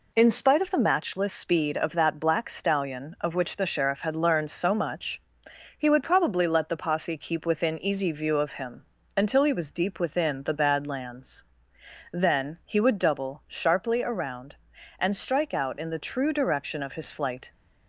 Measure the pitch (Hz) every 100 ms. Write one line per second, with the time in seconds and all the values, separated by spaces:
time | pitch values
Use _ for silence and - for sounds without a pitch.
0 | _ - 233 214 262 302 370 339 180 143
1 | - 185 202 - - 170 151 147 156 170
2 | 156 151 160 175 - - 170 147 139 127
3 | 143 - 175 175 175 - 185 - 139 139
4 | 165 160 170 160 151 - 175 214 156 -
5 | - - _ _ - - - _ 302 294
6 | - 370 330 180 170 160 156 165 165 156
7 | - 160 - 165 165 160 160 160 196 196
8 | 190 151 156 151 147 - 127 120 _ _
9 | _ - 208 262 294 208 151 - 185 -
10 | 170 180 160 139 139 151 147 143 143 135
11 | 123 123 127 - _ _ _ _ - -
12 | - 175 180 143 139 165 _ 208 233 202
13 | 170 139 135 143 _ - 165 180 233 233
14 | 226 214 139 123 131 - _ - - -
15 | 190 196 - 269 302 165 135 - 165 160
16 | - 254 294 294 233 143 - 151 139 -
17 | 156 - 139 127 - _ _ _